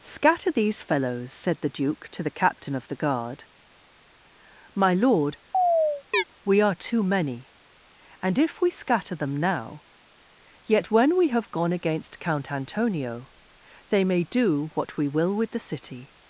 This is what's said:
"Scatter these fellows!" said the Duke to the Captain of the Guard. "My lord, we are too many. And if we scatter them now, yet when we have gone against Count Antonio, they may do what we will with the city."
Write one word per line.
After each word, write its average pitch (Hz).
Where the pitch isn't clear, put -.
"Scatter -
these 214
fellows!" 127
said -
the 147
Duke 143
to -
the 151
Captain -
of 131
the 143
Guard. 123
"My 190
lord, 180
we 202
are 208
too -
many. 165
And 185
if 311
we 359
scatter -
them 143
now, 147
yet 214
when 262
we 359
have 233
gone 170
against 165
Count 147
Antonio, 135
they 196
may 180
do 156
what -
we 147
will 165
with 220
the 233
city." -